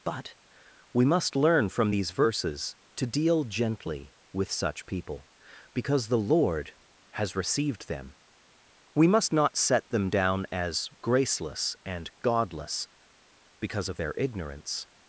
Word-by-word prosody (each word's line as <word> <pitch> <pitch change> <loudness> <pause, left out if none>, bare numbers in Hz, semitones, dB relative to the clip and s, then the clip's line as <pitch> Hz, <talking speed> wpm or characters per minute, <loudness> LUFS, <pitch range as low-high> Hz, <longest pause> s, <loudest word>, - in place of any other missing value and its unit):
But - - -6 0.6
we 125 +1 +5
must 170 +3 +3
learn 150 - +5
from 105 +2 +1
these 100 -4 0
verses 90 -6 0 0.2
to 130 - -2
deal 155 +5 +2
gently 100 - -4 0.2
with 95 0 -2
such - - -2
people, 90 -2 -8 0.4
because 130 -1 0
the 120 0 +2
Lord 100 - +2 0.4
has 105 -3 -3
received 130 +7 -1
them. 70 -5 -8 0.8
We 155 +2 +8
must 205 -2 +5
not 150 -3 +3
set - - +4
them 105 -6 0
down 95 -1 +2
as 90 -3 -2
graceless 125 +1 +1
and 90 -4 -7
godless, 115 -11 -1 0.7
because - - -3
of - - -8
their - - -3
ignorance. 90 - -4
110 Hz, 130 wpm, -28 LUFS, 90-135 Hz, 0.8 s, We